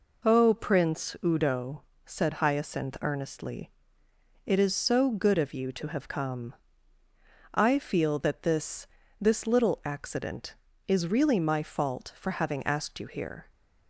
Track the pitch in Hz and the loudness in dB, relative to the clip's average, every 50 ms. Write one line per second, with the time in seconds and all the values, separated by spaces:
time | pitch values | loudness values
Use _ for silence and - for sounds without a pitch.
0 | _ _ _ _ - 220 226 233 233 226 214 226 - - 208 180 170 160 160 - | _ _ _ _ 2 4 6 8 6 6 4 2 2 2 4 4 4 4 0 -2
1 | - - - - - 175 165 156 156 143 127 127 123 127 147 147 _ _ _ _ | -6 -10 -10 -2 0 0 2 2 2 0 0 -2 -4 -8 -10 -12 _ _ _ _
2 | _ - - - 170 156 151 - 160 147 143 147 147 - - 139 131 135 - - | _ -14 -4 -2 -2 -2 0 0 0 0 2 0 -4 -4 -6 -6 -6 -6 -6 -4
3 | - 151 143 139 135 - - - 135 127 120 - - _ _ _ _ _ _ _ | -4 -4 -4 -4 -6 -8 -10 -10 -8 -8 -8 -8 -12 _ _ _ _ _ _ _
4 | _ _ _ _ _ _ _ _ _ - 196 190 202 190 196 - - - 240 254 | _ _ _ _ _ _ _ _ _ 0 2 2 2 2 0 -2 0 2 2 4
5 | 269 269 226 185 - 208 202 170 147 - - 131 131 131 131 - 156 147 160 143 | 4 2 0 2 2 2 4 4 0 -2 -4 -6 -6 -6 -6 -6 -8 -6 -6 -8
6 | - - - 156 139 131 127 123 120 120 - _ _ _ _ _ _ _ _ _ | -8 -6 -6 -4 -4 -4 -6 -6 -8 -10 -12 _ _ _ _ _ _ _ _ _
7 | _ _ _ _ _ _ _ _ - - - - 208 233 269 285 - - - 175 | _ _ _ _ _ _ _ _ -20 -4 0 2 4 4 2 0 0 0 2 2
8 | 160 151 147 143 - 151 147 _ - 165 160 156 - - - - - _ _ _ | 2 2 2 2 0 0 -2 _ 0 0 0 0 0 -4 -6 -8 -10 _ _ _
9 | _ _ _ _ 190 214 220 - - 226 233 247 240 202 156 - - 147 143 143 | _ _ _ _ 2 2 2 2 0 2 2 4 4 2 0 0 -4 -6 -6 -6
10 | - - - 131 117 104 - 123 - - - _ _ _ _ _ _ - 190 185 | -8 -6 -6 -4 -4 -4 -8 -8 -12 -14 -18 _ _ _ _ _ _ 0 0 0
11 | 170 165 202 254 302 302 254 185 160 156 156 151 151 - - - 147 139 127 - | 2 0 2 2 2 4 2 2 2 2 0 0 -2 -4 -4 -2 -2 -2 -2 -6
12 | - - - - - 190 180 - 165 156 151 135 - - 147 151 - - _ - | -10 -16 -18 -8 -6 -6 -4 -2 -4 -4 -4 -4 -2 -2 -2 -2 -4 -8 _ -12
13 | 110 - - 143 104 - - - - - _ _ _ _ _ _ _ | -14 -10 -8 -8 -8 -8 -10 -14 -18 -20 _ _ _ _ _ _ _